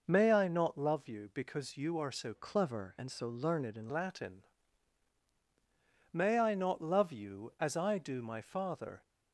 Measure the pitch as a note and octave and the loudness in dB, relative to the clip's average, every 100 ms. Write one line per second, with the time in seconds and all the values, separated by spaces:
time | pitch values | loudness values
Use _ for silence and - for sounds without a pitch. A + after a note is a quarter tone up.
0 | - F#3 A3 G#3+ F#3+ E3+ E3+ - D3 D#3 | 4 6 8 6 6 4 2 2 0 0
1 | C3 G#2+ G#2 - B2+ D3+ C3 - D3+ E3 | -2 -10 -8 -8 -4 -6 -6 -6 -4 -2
2 | C#3+ - A#2 G#2 - G#3 E3+ A2+ F#2 - | -4 -6 -8 -10 -2 0 2 -2 -8 -10
3 | B2+ - A#2+ A#2+ D#3 E3 A#2+ A2 A2 D3 | -10 -6 -6 -2 -2 0 -2 -6 -4 -4
4 | F#3 - G2 F#2+ _ _ _ _ _ _ | -4 -6 -10 -12 _ _ _ _ _ _
5 | _ _ _ _ _ _ _ _ _ _ | _ _ _ _ _ _ _ _ _ _
6 | _ E3 G3 A#3 A3 G3+ F#3 - D#3+ F#3+ | _ 0 2 4 4 2 0 0 2 2
7 | F#3 A#2+ G2+ G2 A2+ _ D#3 E3 F#3+ G#3 | 2 -2 -8 -10 -12 _ -2 0 0 -2
8 | C#3+ B2+ A#2 A2+ - F#3+ F#3+ D#3+ A2+ G2 | -2 -6 -6 -8 -6 -6 -4 -6 -8 -12
9 | _ _ _ | _ _ _